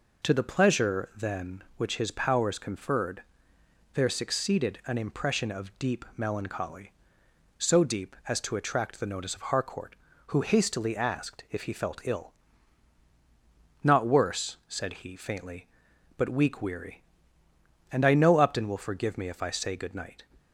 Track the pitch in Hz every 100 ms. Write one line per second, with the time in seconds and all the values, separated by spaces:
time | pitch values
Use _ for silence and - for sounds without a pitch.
0 | _ _ - 131 127 - 196 - 107 95
1 | - 104 107 98 90 95 - - 117 -
2 | 110 - - 127 107 - - 98 - 135
3 | 92 92 - _ _ _ _ _ _ -
4 | 127 - 117 - - 196 113 92 - 120
5 | 107 - 143 - 117 98 95 _ 131 120
6 | - - 110 104 98 - 85 87 98 _
7 | _ _ _ _ _ _ - 170 147 107
8 | 92 - - 117 - 104 - 127 110 -
9 | 104 95 92 - - 135 - - 87 -
10 | _ _ - 147 - 220 - 127 113 104
11 | 120 85 - - - - - 107 104 -
12 | - 101 - _ _ _ _ _ _ _
13 | _ _ _ _ _ _ _ _ 143 143
14 | 117 139 92 - - - _ - 98 -
15 | 92 92 - 101 90 87 - _ _ _
16 | _ - 120 127 147 - 101 87 87 -
17 | _ _ _ _ _ _ _ _ _ 131
18 | 135 143 160 165 143 123 107 101 - 95
19 | 110 98 92 87 90 - - 92 90 95
20 | 82 - - - _